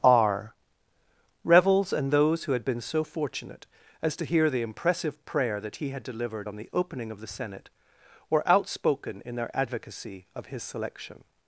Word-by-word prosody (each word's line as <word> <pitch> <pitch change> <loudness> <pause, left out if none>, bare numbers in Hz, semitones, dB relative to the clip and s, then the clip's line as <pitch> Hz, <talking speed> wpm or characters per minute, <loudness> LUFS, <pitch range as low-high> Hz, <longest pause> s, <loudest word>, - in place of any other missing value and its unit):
R. 110 -4 +6 0.9
Revels 190 +3 +7
and 135 -2 0
those 150 +3 +4
who 140 - +1
had 120 -3 -2
been 120 -2 -1
so 155 +5 0
fortunate 150 -3 -6 0.3
as 160 -2 0
to - - -4
hear 160 -2 +4
the 125 -4 -1
impressive 150 +5 -1
prayer 120 -8 0
that 105 0 -8
he 145 - -4
had 135 -1 -7
delivered 110 -3 -5
on 105 - -7
the 105 +2 -10
opening 130 -11 -2
of 110 - -10
the 110 - -11
Senate 100 -1 -8 0.6
were - - +2
outspoken - - +2
in 120 0 -8
their 120 -1 -3
advocacy 110 -7 -5
of - - -9
his - - -8
selection. - - -8
125 Hz, 175 wpm, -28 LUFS, 110-155 Hz, 0.9 s, Revels